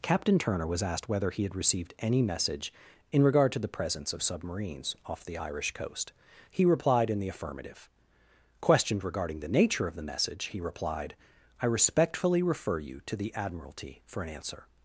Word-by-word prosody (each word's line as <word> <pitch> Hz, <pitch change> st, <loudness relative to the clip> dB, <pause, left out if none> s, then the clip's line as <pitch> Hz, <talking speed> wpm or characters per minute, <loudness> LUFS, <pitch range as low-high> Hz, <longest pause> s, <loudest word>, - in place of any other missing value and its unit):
Captain 190 Hz, +3 st, +3 dB
Turner 95 Hz, -, -1 dB
was 85 Hz, +1 st, -1 dB
asked 85 Hz, -5 st, -3 dB
whether 100 Hz, -3 st, 0 dB
he 105 Hz, -, -3 dB
had 100 Hz, -1 st, -5 dB
received 95 Hz, -2 st, +3 dB
any 120 Hz, +4 st, +2 dB
message 80 Hz, -, -1 dB, 0.4 s
in 140 Hz, -, +6 dB
regard 140 Hz, -1 st, +6 dB
to -, -, -3 dB
the -, -, -3 dB
presence 80 Hz, -3 st, -3 dB
of -, -, -5 dB
submarines 90 Hz, -6 st, -3 dB
off -, -, -9 dB
the 85 Hz, -1 st, -8 dB
Irish 75 Hz, -3 st, -4 dB
coast. -, -, -6 dB, 0.4 s
He 185 Hz, -, +2 dB
replied 135 Hz, -9 st, +4 dB
in 105 Hz, -, 0 dB
the 95 Hz, -1 st, -4 dB
affirmative. 75 Hz, -7 st, -11 dB, 0.7 s
Questioned 100 Hz, -3 st, +4 dB
regarding 85 Hz, -5 st, -4 dB
the 75 Hz, -, -8 dB
nature 215 Hz, -, +4 dB
of 85 Hz, 0 st, -8 dB
the 80 Hz, -, -9 dB
message, 75 Hz, -1 st, -2 dB
he -, -, -8 dB
replied: 75 Hz, -1 st, -6 dB, 0.5 s
"I -, -, +1 dB
respectfully 165 Hz, +8 st, +4 dB
refer 160 Hz, -, -1 dB
you 65 Hz, -2 st, -12 dB
to 110 Hz, -, -4 dB
the 105 Hz, +1 st, -6 dB
admiralty 90 Hz, -9 st, -8 dB
for -, -, -7 dB
an -, -, -7 dB
answer." 75 Hz, -2 st, -9 dB
95 Hz, 180 wpm, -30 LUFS, 80-125 Hz, 0.7 s, in